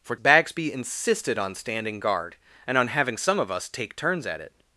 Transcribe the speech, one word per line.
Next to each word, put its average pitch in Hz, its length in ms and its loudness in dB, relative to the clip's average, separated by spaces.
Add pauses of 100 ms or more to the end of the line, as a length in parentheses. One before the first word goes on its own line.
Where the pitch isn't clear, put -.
For - 140 -6
Bagsby 151 560 4
insisted - 640 -2
on 95 180 -4
standing 110 440 -6
guard, 98 380 -2 (320)
and 127 100 2
on 120 120 4
having 127 280 0
some 196 220 2
of 113 100 0
us 92 180 -4
take - 280 -8
turns 165 320 -2
at 80 140 -6
it. 76 120 -16 (240)